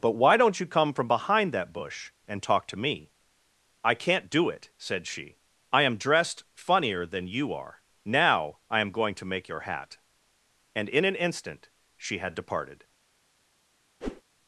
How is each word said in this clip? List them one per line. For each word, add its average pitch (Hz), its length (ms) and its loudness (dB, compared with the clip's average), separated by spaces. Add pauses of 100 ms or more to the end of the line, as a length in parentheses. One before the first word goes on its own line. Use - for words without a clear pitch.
"But 113 140 2
why 135 200 8
don't 226 240 4
you 185 60 -2
come 156 280 2
from 131 140 -2
behind 180 460 2
that 92 180 -2
bush 82 400 -10 (160)
and 104 140 -6
talk 98 280 2
to 95 120 -8
me?" 135 300 -4 (720)
"I 117 100 4
can't 170 380 0
do 151 180 2
it," - 260 -10
said 92 300 -6
she, 73 320 -12 (340)
"I 139 120 4
am 123 140 2
dressed 156 460 0 (120)
funnier 117 500 0
than 90 220 -6
you 113 260 -4
are. 69 300 -12 (200)
Now 110 540 2 (100)
I 110 140 0
am 104 100 -2
going 107 220 -2
to 92 180 -10
make 92 180 -6
your 80 200 -10
hat." 76 300 -10 (760)
And 104 140 -4
in 139 160 2
an 190 120 0
instant 156 520 -6 (300)
she - 200 -8
had 92 160 -6
departed. 80 520 -8 (1600)